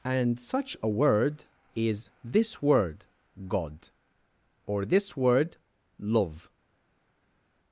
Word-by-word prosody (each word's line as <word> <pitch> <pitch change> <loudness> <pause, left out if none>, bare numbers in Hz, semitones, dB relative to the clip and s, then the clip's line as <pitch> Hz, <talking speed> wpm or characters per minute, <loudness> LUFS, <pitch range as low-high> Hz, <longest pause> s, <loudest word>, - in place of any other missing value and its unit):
And 125 -2 0
such 260 - -2
a 110 - 0
word 140 +5 +2 0.3
is 110 -2 -1
this 215 - +1
word 105 - +2 0.4
GOD 80 -5 -5 0.8
or 100 -1 -2
this 195 - +2
word 130 +4 +2 0.4
LOVE." 100 -7 -1
120 Hz, 95 wpm, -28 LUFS, 105-145 Hz, 0.8 s, word